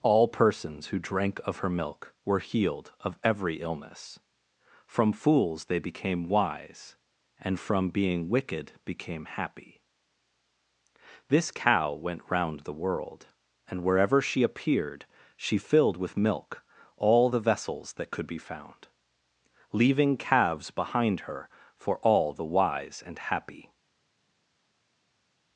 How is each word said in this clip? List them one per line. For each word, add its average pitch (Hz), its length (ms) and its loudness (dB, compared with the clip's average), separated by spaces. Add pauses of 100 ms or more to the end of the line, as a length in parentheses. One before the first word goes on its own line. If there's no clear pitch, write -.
All 113 240 6
persons 80 600 2
who 101 100 -4
drank 98 480 -2
of - 120 -4
her 98 120 -2
milk 85 460 -6 (100)
were 98 140 2
healed 85 520 -2 (100)
of 92 220 -6
every 98 380 0
illness; 82 560 -10 (720)
from 110 260 2
fools 107 520 0
they 90 120 -2
became 87 500 -6
wise; 82 680 -4 (440)
and 95 200 -4
from 95 320 0
being 90 360 0
wicked, 92 440 -4 (120)
became 85 420 -10
happy. - 580 -10 (1400)
This 160 240 2
cow 80 420 2
went 80 380 -6
round 82 300 0
the 76 200 -10
world; 82 460 -4 (420)
and 90 160 -6
wherever 101 380 4
she - 200 0
appeared, 85 600 -2 (320)
she - 220 -2
filled 117 400 4
with 90 200 -6
milk 101 480 -2 (320)
all 120 340 4
the 120 120 0
vessels 95 540 -2
that - 160 -8
could - 160 -6
be 82 120 -8
found, 78 520 -14 (840)
leaving 135 460 4
calves 87 520 2
behind 101 520 -2
her 71 260 -12 (260)
for - 260 -4
all 87 340 2
the 82 100 -6
wise 78 600 -2
and 82 120 -12
happy. - 540 -8 (1800)